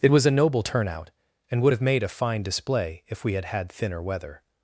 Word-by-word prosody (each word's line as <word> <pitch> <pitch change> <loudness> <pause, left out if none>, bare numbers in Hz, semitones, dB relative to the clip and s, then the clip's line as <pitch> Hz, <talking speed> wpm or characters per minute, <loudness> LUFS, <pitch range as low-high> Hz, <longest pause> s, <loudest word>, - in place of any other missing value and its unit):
It 135 - +7
was 145 0 +7
a 150 - +7
noble 140 -4 +4
turnout, 95 -8 -3 0.4
and 120 -1 0
would 140 +2 +6
have 130 - +1
made 130 0 +3
a - - -1
fine 115 -4 -2
display 95 -4 -2
if 110 -3 -10
we 110 -4 -1
had 95 -1 -3
had 90 0 -5
thinner 90 -7 -5
weather. 95 -1 -7
110 Hz, 235 wpm, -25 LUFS, 95-130 Hz, 0.4 s, It